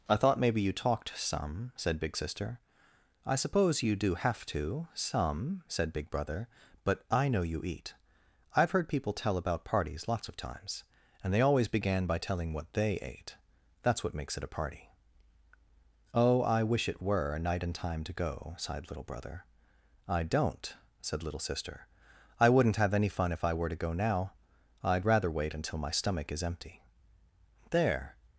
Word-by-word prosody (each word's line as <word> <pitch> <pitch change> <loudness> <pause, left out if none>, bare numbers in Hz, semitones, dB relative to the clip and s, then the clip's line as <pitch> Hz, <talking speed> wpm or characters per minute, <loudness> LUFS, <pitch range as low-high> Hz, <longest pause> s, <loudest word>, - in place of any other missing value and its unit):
"I 105 - +8
thought 135 +5 +5
maybe 115 -3 +4
you 95 -1 +1
talked - - -1
some," 80 +12 -3
said 80 -11 -1
Big 80 -1 -3
Sister. 115 +4 -4 0.7
"I 135 - +2
suppose 175 +2 +3
you 110 -2 +3
do 100 -3 +1
have 90 - -1
to, 135 - -4
some," 140 - -1
said 80 -1 -1
Big 75 +1 -5
Brother, 75 - -4 0.4
"but - - +1
I 130 +4 +4
know 110 -9 +2
you 80 -2 -4
eat. - - -7 0.6
I've 170 - +6
heard 185 -4 +2
people 135 -9 -1
tell 105 -2 0
about 85 -1 -2
parties 80 - -1
lots 115 -2 -1
of - - -13
times, - - -8 0.4
and 95 - -1
they 110 - +5
always 135 -4 +6
began 95 -4 +1
by 85 - +1
telling 85 -3 -3
what 80 +1 -7
they 105 -2 +2
ate. 65 -6 -10 0.5
That's - - +3
what - - -3
makes - - -5
it - - -7
a - - -5
party." - - -7 1.2
"Oh, 125 +1 +6
I 115 -2 +3
wish 115 +1 +2
it - - -6
were 90 -7 +1
a 75 - -3
night 85 +1 -1
and 85 0 -2
time 85 -1 -4
to - - -8
go," - - -5
sighed - - -6
Little - - -9
Brother. - - -11 0.6
"I 85 -1 +1
don't," 80 - 0 0.3
said - - -4
Little - - -6
Sister. - - -5 0.5
"I 120 0 +10
wouldn't 120 -4 +7
have 105 -2 +3
any 105 0 +4
fun 90 -1 0
if 85 - -5
I 85 -1 +3
were 85 0 -1
to 85 - -4
go 85 0 -3
now. 95 0 0 0.5
I'd 90 0 +2
rather 110 -5 +5
wait 75 -1 -2
until 75 +1 -5
my 75 0 -4
stomach 85 -4 0
is 75 - -3
empty." 85 0 -7 0.9
"There!" - - +2
95 Hz, 185 wpm, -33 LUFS, 80-115 Hz, 1.2 s, I